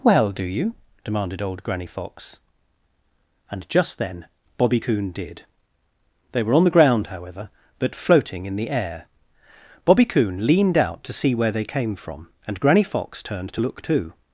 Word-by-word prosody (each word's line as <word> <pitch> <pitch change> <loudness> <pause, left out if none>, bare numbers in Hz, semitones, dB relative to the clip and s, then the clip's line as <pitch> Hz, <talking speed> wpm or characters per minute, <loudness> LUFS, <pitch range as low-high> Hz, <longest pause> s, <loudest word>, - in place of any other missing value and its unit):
"Well, 105 -2 +5
do 95 -1 -6
you?" 110 - -3 0.3
demanded 100 -3 -4
old 95 -3 -5
Granny 90 -1 -5
Fox. - - -12 1.1
And - - -9
just - - +2
then 90 -2 -6 0.3
Bobby 125 -1 +3
Coon 105 -5 -2
did. - - -10 0.9
They 120 - +1
were 115 +3 -1
on 165 +5 +7
the 180 - +5
ground, 135 -10 +6
however, 90 +3 -11 0.3
but - - -2
floating 90 0 +2
in 100 0 -6
the 110 +2 -4
air. 85 - -4 0.8
Bobby 190 +8 +8
Coon 100 - 0
leaned 180 +4 +4
out 155 - +1
to - - -8
see 140 -3 +1
where 115 -2 +1
they 110 0 -2
came 115 -3 -3
from, 80 -2 -13 0.2
and 100 -3 -6
Granny 145 - +6
Fox 195 - -6
turned 95 -3 -8
to - - -3
look, 120 +3 -3
too. 140 - -2
105 Hz, 170 wpm, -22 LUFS, 95-135 Hz, 1.1 s, Bobby